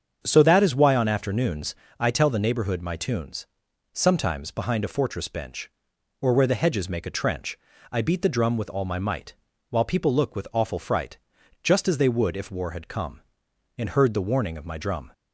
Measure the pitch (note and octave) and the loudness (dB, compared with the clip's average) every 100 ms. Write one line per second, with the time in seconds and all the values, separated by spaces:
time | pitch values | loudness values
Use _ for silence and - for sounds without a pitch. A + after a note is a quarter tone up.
0 | _ _ - D#3 D3+ F#3 G3+ B2+ C#3+ C3 | _ _ 2 6 8 6 4 4 4 4
1 | A2 G#2 - G#2 B2 D2+ D2 - _ _ | 2 0 -2 -2 -2 -2 -8 -12 _ _
2 | A#2+ A#2+ D3+ A2+ A2 A#2+ G2+ F2+ F2 E2+ | -2 2 2 2 0 0 -2 -2 -4 -6
3 | - G#2+ D2 - - _ _ _ _ - | -4 -4 -6 -14 -16 _ _ _ _ 0
4 | F#3 F#3 F#2 D2 D2+ - F#2+ A2+ G2+ - | 2 2 0 -4 -6 -6 -2 -2 -2 -2
5 | C3 F2 - E2 C2+ - - _ _ _ | -2 -4 -8 -8 -10 -12 -16 _ _ _
6 | _ _ C3 B2 B2+ A2 E3+ A#2 F2+ F2 | _ _ 2 2 2 2 0 0 -4 -6
7 | F2 - B2+ D#2 - - _ _ - A#2+ | -6 -4 -2 -2 -8 -14 _ _ -6 -2
8 | A2+ F3 F#3 A#2+ A#2 A#2 G#2 F#2+ F#2+ F2+ | 0 0 0 2 2 0 -2 -4 -2 -2
9 | G2+ D#2+ - _ _ _ _ A2+ A#2 F3+ | -2 -4 -8 _ _ _ _ 0 2 2
10 | D#3+ B2+ B2+ G#2 - A#2 A2 F2+ - G2+ | 2 2 0 -4 -4 -2 -2 -4 -2 -2
11 | C2+ - _ _ _ _ - F#3+ - C#3 | -2 -14 _ _ _ _ 2 2 2 2
12 | C3+ A#2 G2 F#2 - F#2 F2+ E2 D#2+ - | 2 2 0 -2 -8 -6 -6 -6 -8 -6
13 | D#2 - _ _ _ _ _ - G#2 C#3+ | -6 -10 _ _ _ _ _ -8 -2 2
14 | C3 G#2 F#2+ C3 F#2+ D#2+ D2+ D#2+ G2 E2 | 4 2 0 -2 -2 -6 -8 -6 -4 -6
15 | B1+ _ _ | -8 _ _